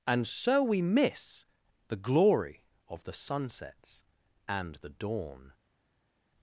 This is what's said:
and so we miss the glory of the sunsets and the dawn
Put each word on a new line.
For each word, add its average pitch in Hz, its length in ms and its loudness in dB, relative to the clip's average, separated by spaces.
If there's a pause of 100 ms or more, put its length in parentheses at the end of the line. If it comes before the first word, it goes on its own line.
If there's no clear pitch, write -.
and 120 200 2
so 277 360 2
we 214 180 2
miss 202 640 0 (420)
the - 80 -4
glory 120 680 2 (240)
of - 160 -10
the 87 100 -10
sunsets - 920 -8 (440)
and 92 340 -4
the 76 80 -10
dawn 73 640 -8 (920)